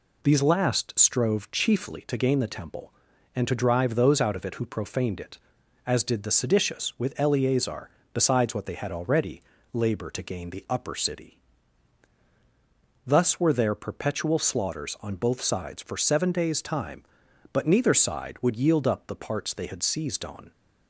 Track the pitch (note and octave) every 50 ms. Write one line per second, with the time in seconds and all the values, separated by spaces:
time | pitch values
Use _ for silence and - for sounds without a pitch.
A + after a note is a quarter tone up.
0 | _ _ _ _ _ C#3 D3 C3+ C#3 D3 E3+ F#3+ F#3+ C3+ - - - - - -
1 | - - - B2+ A#2+ A2 A2 G#2+ - _ - - - - G#3+ - - - D#2+ -
2 | - - - G#2+ B2+ B2 C#3+ C#3 A#2+ - - - F2 D#2 - - - - _ _
3 | _ _ _ _ _ _ _ B2+ B2 A#2+ C3 - B2 B2 A#2+ B2+ C3 B2 A2+ A#2
4 | A#2+ C#3 D3+ C#3 B2+ G#2+ G2+ - - F#2+ - - B2 A#2+ - A2+ G#2 - - C3
5 | B2+ A#2 F#2+ - - - - - _ _ _ _ _ _ _ _ _ B2+ B2+ A#2+
6 | - - A#2+ G#2 G#2 A2 - - - B2 F3+ G3 - - - - - - - -
7 | B2 C3+ - - C#3+ D3 D3 C#3 C3 C3 C3+ B2+ - - D2+ - - - _ _
8 | _ _ _ A#2+ - - C3 B2+ B2 A2+ - G#2+ - - F2 - - F#2+ F2 E2+
9 | F2 F2+ C3+ D#3+ D3 F2+ C2+ - _ _ _ _ _ _ - A#2+ A#2 A2+ A2 F#2
10 | F2+ D#2+ - - F2 - F#2 F2 F2 F2 F2+ F#2+ - - - - - D#2+ - -
11 | - - D2+ - - - _ _ _ _ _ _ _ _ _ _ _ _ _ _
12 | _ _ _ _ _ _ _ _ _ _ _ _ _ _ _ _ _ _ _ _
13 | _ B2+ C3+ E3 F3 - - - F3 E3 C#3 A#2+ A2+ G#2+ G#2 - - - - _
14 | - C#3+ C#3 - - D#3 D#3+ D3+ - - - B2 G2+ F2+ D#2 D#2 D2 - - -
15 | - G#2 G2 F2 A2+ A#2+ B2+ - - - A#2 F#2 E2 C#2+ - - - - G2+ -
16 | - - D3 D#3 F3+ F#3 F3 F3+ E3+ E3 D#3 - - - D#3+ C#3+ G2+ D2+ C#2 B2
17 | _ _ _ _ _ _ _ _ _ - _ C3+ - D3+ F3 A#3+ A#3+ G3+ C#3+ -
18 | - - E2 C2+ C2 C2+ - - - B2 A2 A2 C3 D#3 E3 D#3 B2 B2+ A2+ -
19 | _ - - - - - A2 G#2 - - - - F#2 - G2 F2+ - - - -
20 | D#3+ C3+ - - - D#2 D2+ - - - _ _ _ _ _ _ _